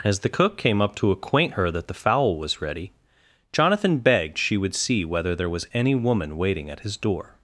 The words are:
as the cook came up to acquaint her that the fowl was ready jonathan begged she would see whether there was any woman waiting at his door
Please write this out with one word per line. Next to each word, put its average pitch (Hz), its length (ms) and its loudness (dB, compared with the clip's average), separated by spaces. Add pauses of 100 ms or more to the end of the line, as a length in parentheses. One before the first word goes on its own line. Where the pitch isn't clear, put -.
as 101 160 0
the 120 100 -2
cook 196 280 0
came 107 240 2
up 104 160 0
to 104 160 2
acquaint 139 420 0
her 90 160 0
that 82 180 -6
the 92 60 -8
fowl 110 440 0
was 76 240 -6
ready 80 300 -8 (600)
jonathan 180 460 2
begged 113 400 2
she - 180 0
would 95 180 0
see 110 300 0
whether 85 320 0
there 87 140 -2
was 85 240 -4
any 127 200 2
woman 107 440 0
waiting 85 320 -2
at 71 100 -12
his 101 160 -8
door 95 480 -4